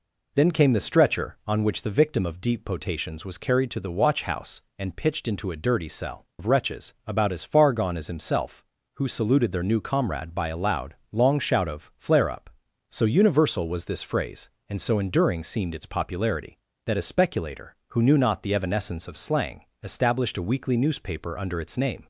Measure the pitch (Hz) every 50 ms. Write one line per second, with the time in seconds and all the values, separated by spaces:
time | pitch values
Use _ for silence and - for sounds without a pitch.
0 | _ _ _ _ _ _ _ 139 151 175 165 - 147 135 120 104 - - - 165
1 | 151 123 - - 73 60 - _ _ 107 107 107 107 107 101 - - 113 98 127
2 | 151 151 - 120 92 87 82 90 90 120 120 110 _ - 95 82 - 101 85 78
3 | - - 80 80 - 98 90 - - - 127 127 135 120 - 110 90 92 85 92
4 | 117 147 147 - - - 76 55 - - - - _ _ _ - 98 95 - -
5 | - 156 135 - - 117 104 90 - 95 82 78 - 123 123 104 82 76 - -
6 | - 69 60 - _ _ _ - 85 107 131 135 - - - - - - - _
7 | _ - 104 110 107 98 92 85 - - - 151 151 143 120 110 101 90 87 82
8 | 78 - 87 80 - - 147 107 64 - - - _ _ _ _ _ _ _ -
9 | 135 131 - - 110 107 131 143 123 98 87 87 87 98 113 110 - - 135 139
10 | 131 95 76 67 80 82 82 92 85 80 80 85 92 104 92 67 64 - - _
11 | _ _ - 110 123 135 147 143 - - 135 107 90 80 76 76 - - _ _
12 | - - 160 143 98 71 62 - _ - - _ _ _ _ _ _ _ - -
13 | 120 107 113 170 220 208 135 143 160 135 - - 85 82 87 87 - - 92 -
14 | - - - 104 76 58 50 - - - _ _ _ _ 107 95 - - 113 104
15 | 98 95 90 156 180 131 90 82 80 - - 113 98 87 - - - - - 92
16 | 78 - 90 87 107 113 90 76 - - - _ _ _ _ _ _ - 107 101
17 | - - - - 180 175 - 104 82 76 67 - - - _ _ _ _ - 120
18 | 117 127 151 143 127 113 98 - - 98 101 101 92 90 98 107 - - 87 80
19 | - - 82 - - - 151 147 98 67 55 50 _ _ _ _ - 98 - -
20 | 123 120 120 127 127 110 - 104 87 92 127 139 - 131 123 117 131 156 151 -
21 | _ - 82 76 - 85 78 87 98 92 87 85 78 - - 123 135 131 85 -
22 | -